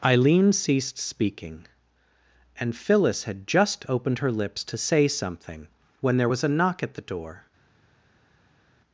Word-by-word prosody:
Eileen 150 +11 +6
ceased 135 -10 0
speaking, 85 -7 -5 0.9
and 120 -1 -3
Phyllis 205 - +2
had 100 -4 -9
just 200 - +2
opened 125 0 -1
her 135 -3 0
lips 105 -3 -4
to 115 - -8
say 145 +5 +3
something 85 - -7 0.3
when 125 -2 +1
there 120 -1 +2
was 125 +1 -1
a 155 - +2
knock 180 +5 +1
at - - -5
the - - -12
door. 80 -4 -11
125 Hz, 140 wpm, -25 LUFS, 100-150 Hz, 0.9 s, Eileen